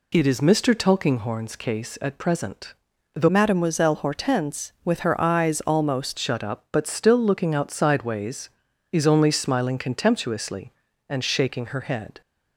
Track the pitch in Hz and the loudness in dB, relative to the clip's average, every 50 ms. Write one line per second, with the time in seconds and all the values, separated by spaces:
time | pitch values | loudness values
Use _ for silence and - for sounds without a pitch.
0 | _ _ - 175 143 139 131 117 139 160 202 - - - 226 - - 196 190 190 | _ _ 2 2 4 4 2 4 4 4 4 4 4 0 0 2 4 2 2 4
1 | - 160 131 117 101 117 113 113 113 110 - _ - 127 110 110 117 - - - | 4 0 0 0 -2 -4 -4 -6 -6 -10 -12 _ -6 -4 -4 -4 -6 -10 -12 -8
2 | - 139 - _ - 175 170 - - 101 - _ - - - _ _ _ _ _ | -8 -8 -8 _ -2 -2 -2 0 -4 -10 -10 _ -18 -20 -20 _ _ _ _ _
3 | _ _ _ 151 139 165 185 202 214 208 196 180 170 165 160 - 165 160 151 - | _ _ _ 2 2 4 6 6 4 4 2 0 0 -2 0 2 2 2 2 0
4 | - 143 147 - - - 269 202 151 143 147 - - - _ _ _ 175 170 - | -2 -4 -4 -4 -2 0 0 0 0 -4 -6 -8 -12 -14 _ _ _ -2 -2 0
5 | - 175 151 - - 165 170 170 165 160 156 - - - 156 156 156 147 135 127 | 0 -2 0 0 0 2 2 2 2 0 0 -2 -2 0 0 2 2 0 0 -2
6 | 143 - - - - - 120 110 104 104 110 - _ _ - 151 151 - - - | -4 -6 -8 -6 -4 -4 -4 -4 -4 -6 -8 -8 _ _ -2 -2 -2 -2 -10 2
7 | - 214 240 247 233 208 190 - 185 165 156 143 - - - - 165 151 147 135 | 4 4 4 6 4 0 0 2 0 0 0 0 -2 -4 -2 0 2 2 2 2
8 | 117 120 110 104 101 110 131 - - - _ _ _ _ _ _ _ _ - 165 | 0 -4 -4 -4 -4 -6 -8 -10 -14 -18 _ _ _ _ _ _ _ _ -2 2
9 | 139 156 151 156 151 151 147 - - - 131 127 123 127 131 131 - 131 123 - | 4 4 6 6 4 4 2 0 -2 -2 0 0 0 -2 -4 -4 -4 -6 -6 0
10 | - 214 240 - - 123 113 104 - - 101 98 - 131 _ _ _ _ _ _ | 2 0 0 2 -2 -6 -6 -6 -6 -8 -8 -10 -10 -14 _ _ _ _ _ _
11 | _ _ 143 131 - - - - 139 127 - 131 120 - - 135 - - 135 113 | _ _ -6 -4 -4 -2 0 0 0 0 -2 -6 -8 -6 -8 -8 -6 -4 -6 -6
12 | 101 - _ - _ _ _ _ _ _ _ | -6 -12 _ -20 _ _ _ _ _ _ _